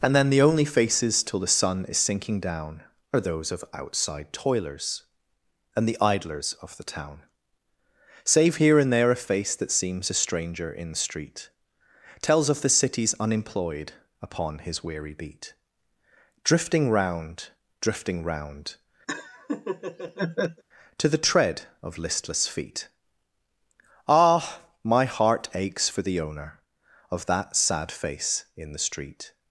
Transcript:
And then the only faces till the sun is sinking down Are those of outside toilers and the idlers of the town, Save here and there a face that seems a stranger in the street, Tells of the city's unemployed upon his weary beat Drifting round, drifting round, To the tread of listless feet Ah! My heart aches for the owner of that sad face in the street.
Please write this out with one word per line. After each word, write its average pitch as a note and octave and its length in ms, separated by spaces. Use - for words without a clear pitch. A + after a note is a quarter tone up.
And C3 140
then C#3 160
the C#3 100
only D3+ 240
faces A#2 560
till - 180
the G2 80
sun F#2 380
is - 120
sinking G2+ 420
down E2 440
Are B2+ 80
those E2 300
of F2+ 120
outside D2 600
toilers F#2 720
and A2+ 120
the A2 140
idlers F2+ 600
of - 160
the - 60
town, D2 380
Save D#3+ 340
here D3+ 220
and C3+ 120
there A#2+ 200
a B2 40
face G2+ 400
that - 160
seems F#2 380
a F#2 60
stranger E2+ 560
in E2 200
the D#2+ 60
street, - 520
Tells D#3 280
of D3 140
the E3 60
city's - 500
unemployed G2 760
upon D2+ 380
his E2 240
weary D2+ 300
beat - 400
Drifting D#3+ 460
round, F2 600
drifting F#2+ 440
round, D2 540
To D#3 100
the D3+ 100
tread A#2 440
of D#2+ 160
listless - 480
feet - 400
Ah! E3 540
My A#2+ 200
heart A2+ 480
aches F#2+ 360
for - 120
the F2+ 200
owner D2+ 400
of F2 160
that F#2 300
sad D#2 340
face - 540
in D#2 160
the D2 80
street. - 540